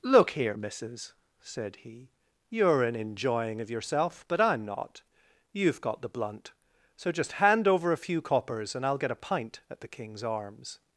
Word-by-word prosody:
"Look 260 Hz, +1 st, +8 dB
here, 115 Hz, -8 st, -1 dB
missus," 105 Hz, +2 st, -9 dB, 0.3 s
said -, -, -9 dB
he; 120 Hz, +2 st, -19 dB, 0.4 s
"you're 185 Hz, -, +4 dB
an 120 Hz, -1 st, 0 dB
enjoying 110 Hz, +1 st, -2 dB
of 115 Hz, -1 st, -7 dB
yourself, 145 Hz, +9 st, -2 dB
but 170 Hz, -, -1 dB
I'm 215 Hz, -, +4 dB
not. 100 Hz, -1 st, -8 dB, 0.5 s
You've -, -, +1 dB
got -, -, -4 dB
the -, -, -7 dB
blunt, 105 Hz, +1 st, -7 dB, 0.4 s
so 175 Hz, -, -2 dB
just 165 Hz, -3 st, -3 dB
hand 205 Hz, +2 st, +6 dB
over 180 Hz, -3 st, +5 dB
a 165 Hz, -, +3 dB
few 170 Hz, -1 st, -3 dB
coppers, 115 Hz, -7 st, -1 dB
and 130 Hz, +1 st, -3 dB
I'll 140 Hz, +1 st, +1 dB
get 130 Hz, -, -1 dB
a -, -, -4 dB
pint 115 Hz, -1 st, -5 dB
at -, -, -14 dB
the -, -, -12 dB
King's 110 Hz, 0 st, -13 dB
Arms." 110 Hz, -2 st, -7 dB
120 Hz, 180 wpm, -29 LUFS, 110-170 Hz, 0.5 s, Look